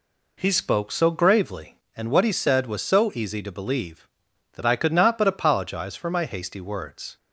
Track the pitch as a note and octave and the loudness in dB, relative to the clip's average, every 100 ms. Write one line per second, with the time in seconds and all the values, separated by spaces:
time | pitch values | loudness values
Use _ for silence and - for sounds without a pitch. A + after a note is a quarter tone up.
0 | _ _ _ _ F#3+ F#3 - G#2+ G#2 - | _ _ _ _ -2 -2 2 0 0 0
1 | E3 E3 F3 A3 C3+ F2 - _ _ - | 0 4 4 4 2 -6 -12 _ _ -8
2 | A2+ D3 A3+ F3+ D3 C3 B2 G#2 - G3 | 0 2 2 0 2 2 0 -6 2 2
3 | A3+ B2 G#2 G#2 G2 F#2 G2+ C3+ F2 D#2 | 2 -2 -4 -4 -6 -6 -4 -2 -4 -10
4 | _ _ _ _ _ - A#2+ B2 D#3+ E3 | _ _ _ _ _ -4 -2 0 2 4
5 | G#3+ A3+ G3+ F#3+ D#3+ A2+ F#2 F2+ F#2+ - | 2 4 0 2 2 2 -2 -6 -8 -8
6 | E3+ F3+ D#3+ G2 F2 G2 F#2 G2+ D2+ - | -6 -4 -4 -6 -8 -10 -6 -6 -6 -12
7 | - - _ | -16 -16 _